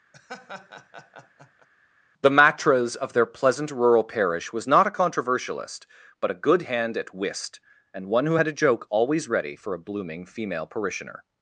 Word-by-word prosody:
The 140 - +7
matras 140 -4 +5
of 135 - -7
their 115 - +3
pleasant 145 +3 -1
rural 120 -4 +4
parish 85 -6 -3
was 115 0 -7
not 145 +8 +6
a 210 - -3
controversialist, 130 -9 -3 0.3
but - - -2
a - - -7
good 180 - +3
hand 115 -6 -3
at - - -7
whist, - - -7 0.3
and 95 0 -12
one 130 - +1
who 165 +1 +1
had 160 -1 +3
a 155 - -2
joke 125 -4 +1
always 135 +10 0
ready 70 - -2
for - - -9
a - - -8
blooming 90 -2 -10
female 105 -3 -8
parishioner. - - -8
120 Hz, 160 wpm, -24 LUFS, 110-150 Hz, 0.3 s, The